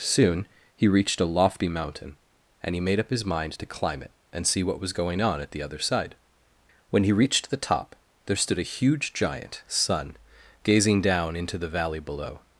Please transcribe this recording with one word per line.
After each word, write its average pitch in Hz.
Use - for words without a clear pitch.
Soon 95
he 113
reached 98
a 92
lofty 90
mountain, 78
and 90
he 87
made 95
up 110
his 120
mind 80
to -
climb 76
it -
and 87
see 95
what 90
was 95
going 87
on 92
at 71
the 73
other 73
side. 107
When 104
he 101
reached 117
the 139
top, -
there 98
stood 90
a -
huge 139
giant, -
sun -
gazing 104
down 87
into 87
the 85
valley 82
below. 71